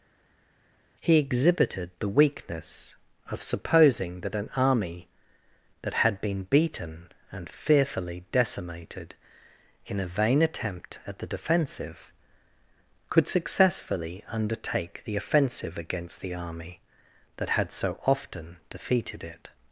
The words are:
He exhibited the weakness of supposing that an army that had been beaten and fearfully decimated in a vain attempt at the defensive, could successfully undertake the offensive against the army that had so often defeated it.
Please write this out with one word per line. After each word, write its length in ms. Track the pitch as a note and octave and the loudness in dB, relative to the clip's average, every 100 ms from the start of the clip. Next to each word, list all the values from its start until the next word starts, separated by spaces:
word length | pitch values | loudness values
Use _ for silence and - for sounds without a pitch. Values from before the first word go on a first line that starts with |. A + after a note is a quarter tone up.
| _ _ _ _ _ _ _ _ _ _ | _ _ _ _ _ _ _ _ _ _
He 160 | - D#3+ | 4 4
exhibited 720 | C#3 B2 D3 F3 B2+ - F2 _ | 4 4 4 4 0 0 -8 _
the 80 | G2+ | 2
weakness 880 | A2+ D3+ - - E2 - - - - _ _ - | 4 4 2 -10 -8 -6 -6 -8 -14 _ _ -8
of 120 | G#2+ | -8
supposing 800 | - G2+ - E3 D3+ A#2+ F2+ F2+ | -2 -4 2 8 8 6 -4 -4
that 140 | G2 | -4
an 160 | G#2 A2+ - | -4 -2 2
army 520 | C3 B2+ F#2 F2 - _ _ _ _ _ _ _ | 4 4 0 -6 -14 _ _ _ _ _ _ _
that 120 | G#2 | -6
had 260 | - A#2 G2+ | 0 0 0
been 240 | G#2 G2 | -4 -4
beaten 680 | F#2 C#3+ E3 - E2 D#2+ E2+ - _ | 2 2 2 -4 -10 -10 -16 -20 _
and 180 | F#2+ F2 | -10 -10
fearfully 760 | - - D3 C3+ - F2 F2 - | -10 2 4 4 -2 -4 -8 -2
decimated 840 | B2+ A#2+ - F2 E2 F2 - F2 - _ - - _ _ _ - | 0 2 -2 -6 -10 -10 -12 -12 -16 _ -20 -20 _ _ _ -6
in 140 | G#2 | -2
a 60 | F2+ | -2
vain 360 | F2 G#2+ C#3 | 0 4 4
attempt 560 | D#3+ - A2 F2+ - - - | 2 0 -6 -6 -12 -12 -10
at 120 | G2 | -8
the 80 | F2+ | -6
defensive, 840 | F#2+ - E3+ D#3 - D#2 D#2+ - _ _ _ _ _ _ _ _ _ _ | -6 0 0 0 -4 -8 -10 -20 _ _ _ _ _ _ _ _ _ _
could 180 | - C#3+ | 2 2
successfully 960 | F3 - - F#3+ - - F#2 E2 F#2 - | -2 0 4 4 4 -2 -4 -4 -8 -6
undertake 760 | A2 G#2+ A2+ - A2+ E2+ - | -2 -2 -2 -2 -4 -4 -10
the 120 | - G#2 | -6 -6
offensive 600 | - D3+ C3+ - F2 F2 | 0 2 2 -2 -4 -6
against 420 | E2 F2 F2 - | -6 -6 -6 -8
the 140 | F#2 | -6
army 460 | F2 F2 E2 E2 F2 _ _ _ _ _ - | -4 -4 -6 -10 -14 _ _ _ _ _ -6
that 120 | G2+ | -2
had 220 | - G2 | -2 -2
so 260 | - F#2 - | -2 -2 0
often 540 | - C3+ - B2+ D#2+ F2 _ | 0 0 -2 -12 -12 -16 _
defeated 560 | - - B2 - F2 | -14 -2 -2 -2 -10
it. 240 | E2+ - - _ _ | -12 -12 -20 _ _